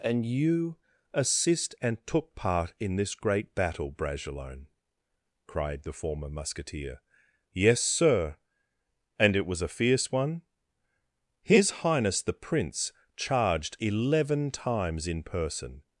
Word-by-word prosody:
"And 115 0 0
you 165 +7 0 0.4
assist 165 +5 +3
and 115 -2 -2
took 160 0 -2
part 85 -1 -1
in 100 -4 -3
this 100 0 -1
great 105 -1 -1
battle, 85 -6 -2
Bragelonne!" 70 -1 -8 0.8
cried 75 -1 -5
the - - -9
former 75 -1 -6
musketeer. 75 -2 -8 0.5
"Yes, 115 +6 +5
sir." 75 -1 +4 0.8
"And 105 -2 +7
it 100 - +2
was 90 -1 -4
a - - -1
fierce 125 +3 +2
one?" 140 +6 -1 1.0
"His 200 -2 +7
highness 135 - +1
the - - -3
prince - - -2 0.2
charged 80 -1 0
eleven 140 +7 +1
times 90 -11 -3
in 80 -2 -4
person." 65 -1 -6
105 Hz, 120 wpm, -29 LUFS, -, 1.0 s, And